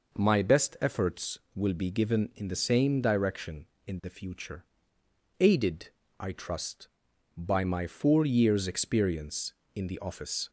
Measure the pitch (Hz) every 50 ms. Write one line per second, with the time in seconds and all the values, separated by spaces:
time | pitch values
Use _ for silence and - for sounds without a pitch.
0 | _ _ _ - 101 107 107 104 95 98 131 147 - - - - - 139 - -
1 | 98 87 - - - - - - _ _ _ 95 98 101 92 82 95 90 95 110
2 | 110 107 117 107 104 - _ - 104 92 92 - - - 123 123 135 139 143 135
3 | 120 117 107 101 98 95 - - - - 80 76 82 _ _ _ _ - 95 90
4 | - 87 - - 95 92 90 - - - 76 87 _ _ _ _ _ _ _ _
5 | _ _ _ _ _ _ _ _ 185 214 196 139 110 92 80 85 - - _ _
6 | _ _ _ _ 95 95 92 - - - 87 80 - - - _ - _ _ _
7 | _ _ _ _ _ _ _ - 85 90 98 95 95 92 87 87 87 82 - -
8 | - 147 151 156 156 143 123 120 117 110 104 101 95 92 - - - _ 127 110
9 | 101 95 85 78 76 78 - - - - _ _ _ _ _ - 95 87 90 -
10 | 98 92 - - 76 - - - - -